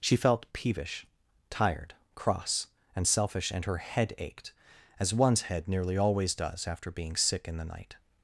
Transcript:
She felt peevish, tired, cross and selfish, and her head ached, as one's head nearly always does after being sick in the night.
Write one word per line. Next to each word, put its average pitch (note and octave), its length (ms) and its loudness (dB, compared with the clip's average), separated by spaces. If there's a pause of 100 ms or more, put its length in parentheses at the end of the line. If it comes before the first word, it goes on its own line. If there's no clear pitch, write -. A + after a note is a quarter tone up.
She - 140 4
felt A#2+ 360 4
peevish, - 540 -4 (460)
tired, - 420 0 (220)
cross - 520 -2 (280)
and - 100 0
selfish, - 460 0
and F2+ 140 -2
her F#2 120 -2
head - 400 -2
ached, - 340 -10 (460)
as G2 160 0
one's A#2+ 280 6
head E2+ 260 -4
nearly F#2 280 0
always G2 380 2
does E2+ 320 -6
after E2+ 240 -8
being E2 260 -6
sick - 320 0
in E2 100 -6
the E2 60 -6
night. E2 320 -12 (280)